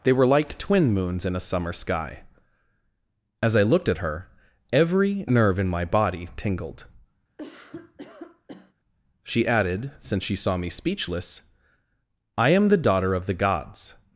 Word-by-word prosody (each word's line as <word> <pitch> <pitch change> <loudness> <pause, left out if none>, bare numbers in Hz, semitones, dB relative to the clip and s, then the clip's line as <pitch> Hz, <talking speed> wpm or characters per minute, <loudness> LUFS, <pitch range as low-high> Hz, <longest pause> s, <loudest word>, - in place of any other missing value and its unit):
They 130 - +5
were 130 -1 +4
like 145 +3 +2
twin 180 - +2
moons 90 -1 -3
in 90 -1 -2
a 90 - -1
summer 85 -2 -2
sky. - - -4 1.2
As 115 0 +2
I - - +6
looked 170 - +3
at - - 0
her 80 +2 -6 0.5
every 195 +3 +2
nerve 110 -6 +3
in 100 - 0
my 85 -1 -3
body 90 -2 -1
tingled. 100 -6 -6 2.4
She 115 - -1
added, 110 +4 0
since 95 -3 -3
she 100 - -2
saw 95 -1 +2
me 90 -1 -5
speechless:" 90 - -3 0.9
I 115 +8 +4
am 200 +3 +5
the 205 - +6
daughter 95 - +1
of 90 0 -4
the 100 - -2
gods." 90 - -3
100 Hz, 145 wpm, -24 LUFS, 90-135 Hz, 2.4 s, I